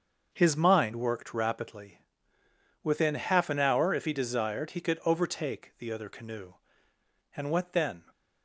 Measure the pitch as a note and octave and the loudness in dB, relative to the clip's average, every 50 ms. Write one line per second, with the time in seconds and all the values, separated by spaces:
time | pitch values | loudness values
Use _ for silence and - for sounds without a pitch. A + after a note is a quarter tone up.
0 | _ _ _ _ _ _ _ - F3 E3 C#3+ D3 E3 F3+ G3 E3+ B2 G#2+ A2+ A#2 | _ _ _ _ _ _ _ 2 2 4 4 4 6 6 6 6 4 2 -2 -2
1 | B2 A#2+ A#2+ - - - - A2+ A2 A2+ A2+ - A#2 - - G#2 G#2 G2+ G2 _ | 0 0 0 -2 -6 -6 -2 0 0 0 0 -2 -6 -10 -10 -16 -16 -16 -20 _
2 | _ _ _ _ _ _ _ _ _ _ _ _ _ _ _ _ _ D3+ D3+ - | _ _ _ _ _ _ _ _ _ _ _ _ _ _ _ _ _ -2 2 2
3 | D#3+ D#3 D3 B2 - - F#3 F#3 E3+ - D3 C#3+ C#3 C#3 B2 B2+ D#3 F#3 F#3 C#3 | 2 2 2 -2 -2 2 2 2 2 2 -2 0 2 2 4 2 2 2 0 -2
4 | - D#3 D3 C3+ B2+ A#2 B2 A#2+ A2 G#2+ G#2 A#2 D#3 E3 - E3+ - - E3 D#3+ | -2 -2 -2 -2 -2 -2 0 -2 -2 -2 -2 -4 -6 -6 -8 -6 -2 -2 -4 -2
5 | - E3+ E3 D#3+ F3 E3 - - D#3+ C#3 A2+ - - - _ _ A#2+ A2+ A2 A2 | 0 -2 0 0 0 -4 -2 -6 -4 -6 -6 -8 -12 -20 _ _ -6 -6 -6 -6
6 | A2 G2 - - A#2 A2 A2+ G#2+ F#2+ F2+ F#2 _ _ _ _ _ _ _ _ _ | -6 -10 -12 -12 -10 -10 -10 -10 -10 -14 -18 _ _ _ _ _ _ _ _ _
7 | _ _ _ _ _ _ _ - C#3+ C#3+ D#3 F3 F3+ - - F3 D#3 B2+ F#2 E2+ | _ _ _ _ _ _ _ -8 -4 -2 -2 -2 -2 0 0 0 0 0 -4 -10
8 | - - _ _ _ _ _ _ | -16 -20 _ _ _ _ _ _